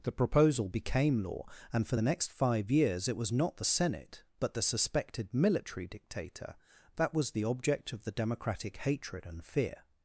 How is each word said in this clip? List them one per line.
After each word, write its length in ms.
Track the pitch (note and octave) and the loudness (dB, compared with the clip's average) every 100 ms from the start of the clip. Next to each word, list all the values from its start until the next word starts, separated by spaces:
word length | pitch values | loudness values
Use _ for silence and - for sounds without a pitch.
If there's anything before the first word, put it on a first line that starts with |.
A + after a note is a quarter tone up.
The 80 | - | -6
proposal 580 | - B2 D3 D#3 B2 G2 | 0 4 6 6 4 -2
became 560 | A2 - C3 D3 A#2+ | -2 2 4 4 2
law, 200 | F#2 - - - - | 0 -6 -10 -16 -2
and 140 | A#2 G#2+ | -2 2
for 100 | |
the 140 | A#2 A#2 | 2 2
next 240 | - - | 0 -4
five 380 | - C3 A2+ G2+ | 0 2 2 2
years 380 | C#3+ C3+ F2+ F#2+ | 4 4 2 -2
it 100 | G#2+ | -2
was 140 | A2+ | 0
not 260 | B2 D#3 - | 0 0 -2
the 80 | |
Senate, 600 | G2 - F3 E2 B1+ - _ _ | -2 0 0 -2 -10 -20 _ _
but 140 | B2 | -4
the 80 | A#2 | -2
suspected 720 | - A2+ - D3+ - - G2+ | -2 -2 0 -2 -4 -8 -4
military 540 | A#2+ G3 E3 - - F2+ | 2 4 2 -2 -10 -10
dictator, 680 | G#2 _ - E2+ - - - _ - - - | -12 _ -10 -10 -12 -14 -14 _ -20 -16 -4
that 180 | E3 | 0
was 180 | D#3 C#3 | 0 0
the 140 | G#2+ G#2+ | -2 -2
object 480 | B2+ D3 C#3+ - | 0 0 -2 -4
of 100 | G#2+ | -8
the 80 | - | -6
democratic 640 | G#2 A2 A#2 - G2 G2+ - | -2 -2 -2 -4 -4 -8 -4
hatred 480 | C3+ C#3+ - F#2 F2 | -2 -2 -6 -10 -10
and 180 | E2 | -14
fear. 420 | - D3 G#2 - _ _ | -4 -2 -2 -6 _ _